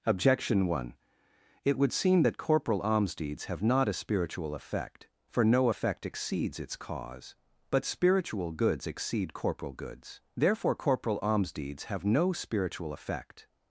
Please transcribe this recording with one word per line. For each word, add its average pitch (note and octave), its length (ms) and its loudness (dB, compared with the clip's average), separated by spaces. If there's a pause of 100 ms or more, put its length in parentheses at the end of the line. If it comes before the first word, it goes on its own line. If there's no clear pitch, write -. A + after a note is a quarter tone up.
Objection G#2+ 580 4
one: B1+ 300 -2 (680)
It C#3 140 2
would C#3 160 2
seem F#3 300 4
that A#2+ 160 2
corporal D3+ 420 2
almsdeeds E2+ 680 0
have E2+ 160 -4
not B2 280 2
a F#2+ 40 0
spiritual F2 600 -2
effect. - 540 -8 (180)
For - 160 0
no B2 260 4
effect A2 380 -2
exceeds G#2 540 -4
its C#2+ 180 -8
cause. B1+ 580 -10 (360)
But C3+ 120 2
spiritual F3 680 0
goods E2 340 0
exceed E2+ 480 -4
corporal D#2 400 -4
goods. B1+ 480 -12 (140)
Therefore D#3+ 400 2
corporal B2 460 0
almsdeeds E2+ 640 -2
have F#2+ 200 -6
no C#3+ 260 4
spiritual F2+ 640 -4
effect. - 540 -10 (240)